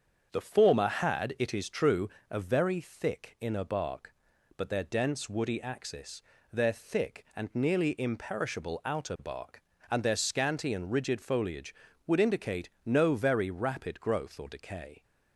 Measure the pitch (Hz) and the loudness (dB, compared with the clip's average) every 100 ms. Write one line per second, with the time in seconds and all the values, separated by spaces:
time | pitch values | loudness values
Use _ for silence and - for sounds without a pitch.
0 | _ _ _ - - - 214 120 104 - | _ _ _ -6 2 8 8 8 4 0
1 | 170 76 113 - 123 107 - - 151 92 | 0 0 -4 -2 -2 -2 -4 2 4 4
2 | 104 - _ 107 90 127 180 185 - - | 0 -8 _ -6 0 2 2 -2 -8 -4
3 | 151 - - _ 117 104 95 101 80 65 | -4 -4 -12 _ -4 -2 -2 -2 -2 -6
4 | - _ _ _ _ - 92 101 87 113 | -14 _ _ _ _ -8 -4 -2 0 0
5 | 135 143 - 104 113 117 127 123 - 73 | 0 -2 -4 -2 0 -2 -6 -10 -10 -12
6 | 69 - _ - _ 107 117 110 - 214 | -14 -18 _ -20 _ 2 2 0 -4 -2
7 | - - _ - 107 120 139 185 156 - | -2 -6 _ -8 -4 0 2 2 0 0
8 | 123 113 - 110 135 - 85 82 - 151 | -4 -4 -6 -4 -4 -4 -6 -6 -4 -6
9 | - 87 71 64 - - _ _ - 120 | -6 -8 -6 -8 -10 -16 _ _ -4 0
10 | 113 107 - - 139 151 - 101 90 131 | 2 2 0 0 0 0 -2 -2 0 0
11 | 131 120 - 127 101 73 67 - - _ | 0 -2 0 0 0 -4 -12 -18 -20 _
12 | - 165 220 202 - 90 - _ - 135 | 0 4 4 2 -2 -4 -6 _ 0 4
13 | 165 123 131 123 95 90 127 131 90 - | 4 4 2 2 0 -2 -4 -4 -8 -4
14 | 110 107 67 - 71 76 - 92 71 73 | -2 -2 -2 -12 -12 -14 -10 -10 -10 -16
15 | _ _ _ | _ _ _